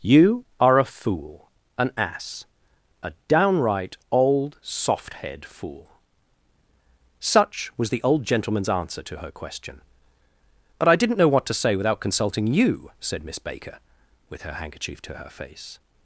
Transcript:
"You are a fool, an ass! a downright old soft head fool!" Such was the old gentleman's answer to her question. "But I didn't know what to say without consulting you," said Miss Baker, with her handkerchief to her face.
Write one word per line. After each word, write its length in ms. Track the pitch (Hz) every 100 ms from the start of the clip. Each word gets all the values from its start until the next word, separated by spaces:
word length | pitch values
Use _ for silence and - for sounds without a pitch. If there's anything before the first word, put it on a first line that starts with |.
"You 420 | 98 143 185 240 - _
are 200 | 127 131
a 60 |
fool, 640 | 131 - - 87 73 76 _ _ _ -
an 140 | 123
ass! 500 | - 92 85 - - - _ _ _ _ _
a 100 | 87 - -
downright 720 | 156 196 185 117 98 92 - _
old 460 | 127 131 139 143 -
soft 540 | - - - 104 -
head 300 | - 71 71
fool!" 560 | - - 87 69 - _ _ _ _ _ _ _ _ _ _ _ _ _
Such 500 | - 220 208 - - -
was 140 | 113
the 100 | 120
old 240 | 127 156
gentleman's 440 | 113 117 104 107 98
answer 340 | 95 82 -
to 140 | - 73
her 120 | 78
question. 520 | - 73 - - 67 _ _ _ _ _ _ _ _ _ _
"But 80 | 170
I 80 |
didn't 220 | 170 226 214
know 100 | 165
what 180 | 135
to 80 | -
say 220 | 117 123
without 240 | 98 107 107
consulting 480 | 104 - 107 107 107
you," 420 | 151 240 101 - _
said 240 | - 82
Miss 140 | 76 -
Baker, 400 | - - - - _ _ _ _ _
with 140 | -
her 120 | 76
handkerchief 480 | 76 80 - - -
to 140 | - 73
her 120 | 65
face. 480 | - 65 - - - _ _